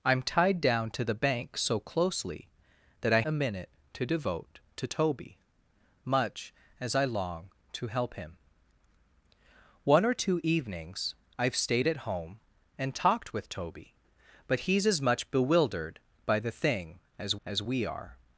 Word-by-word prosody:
I'm 130 Hz, 0 st, +4 dB
tied 175 Hz, +5 st, +3 dB
down 115 Hz, -5 st, +3 dB
to 120 Hz, +4 st, -3 dB
the 115 Hz, -, 0 dB
bank 125 Hz, +2 st, -1 dB
so 115 Hz, -5 st, +2 dB
closely 170 Hz, -, -2 dB, 0.5 s
that 115 Hz, -, +3 dB
I 110 Hz, -, +8 dB
a 155 Hz, -, -2 dB
minute 130 Hz, -, -2 dB, 0.2 s
to 125 Hz, -, -3 dB
devote 165 Hz, 0 st, -3 dB, 0.2 s
to -, -, -4 dB
Toby, 155 Hz, -4 st, -1 dB, 0.7 s
much -, -, 0 dB, 0.3 s
as 125 Hz, 0 st, -2 dB
I 135 Hz, -, +5 dB
long 95 Hz, -7 st, -3 dB, 0.2 s
to 120 Hz, -, -5 dB
help 125 Hz, +2 st, -3 dB
him. 80 Hz, +4 st, -11 dB, 1.5 s
One 150 Hz, +6 st, +7 dB
or 245 Hz, +2 st, +4 dB
two 185 Hz, -7 st, 0 dB
evenings 100 Hz, -, -2 dB, 0.2 s
I've -, -, +1 dB
stayed 120 Hz, +4 st, +3 dB
at 160 Hz, -5 st, 0 dB
home 85 Hz, +4 st, -5 dB, 0.4 s
and 135 Hz, 0 st, -3 dB
talked 195 Hz, +6 st, +2 dB
with -, -, -6 dB
Toby, -, -, -9 dB, 0.5 s
but -, -, +2 dB
he's 195 Hz, +2 st, +2 dB
as 200 Hz, -10 st, +4 dB
much 120 Hz, -2 st, +2 dB
bewildered 130 Hz, -, +2 dB, 0.2 s
by 110 Hz, -, +3 dB
the 115 Hz, +1 st, -4 dB
thing 90 Hz, -4 st, -1 dB, 0.2 s
as 100 Hz, 0 st, 0 dB
as 100 Hz, 0 st, -1 dB
we 120 Hz, 0 st, -1 dB
are. 65 Hz, -, -9 dB
125 Hz, 155 wpm, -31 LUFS, 105-155 Hz, 1.5 s, I